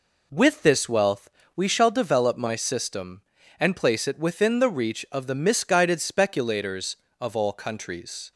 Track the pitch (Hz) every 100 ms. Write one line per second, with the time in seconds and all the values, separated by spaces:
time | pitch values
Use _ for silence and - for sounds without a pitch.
0 | _ _ _ 143 285 - 160 131 - 113
1 | 101 101 _ _ _ - 190 - 233 226
2 | 190 135 123 123 120 113 - 120 - 101
3 | 90 90 _ _ _ _ 170 185 135 110
4 | - 139 165 - 214 240 254 147 113 110
5 | - 139 131 135 170 240 - 180 175 165
6 | - - 196 156 117 107 98 95 - -
7 | _ _ 120 107 104 - 120 110 - 87
8 | - - -